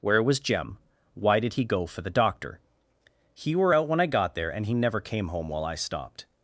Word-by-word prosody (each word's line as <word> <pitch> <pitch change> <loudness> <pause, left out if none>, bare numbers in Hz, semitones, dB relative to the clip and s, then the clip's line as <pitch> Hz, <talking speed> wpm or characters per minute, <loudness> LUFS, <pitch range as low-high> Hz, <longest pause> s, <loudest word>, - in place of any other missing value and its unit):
"Where 110 +2 +4
was 135 +3 +3
Jem? 140 - -2 0.4
Why 105 0 +4
did 120 0 -2
he 130 - 0
go 95 -6 -1
for 80 - -11
the - - -7
doctor?" - - 0 0.7
"He 155 +2 -3
were 185 0 +5
out 155 0 +5
when 160 +2 +1
I 180 - +6
got 150 - 0
there, 80 0 -3
and 105 +4 -5
he 115 - -2
never 120 -2 +1
came 100 -1 -5
home 85 -1 -6
while 75 +1 -4
I 80 0 -4
stopped." - - -6
110 Hz, 235 wpm, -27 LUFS, 90-140 Hz, 0.7 s, I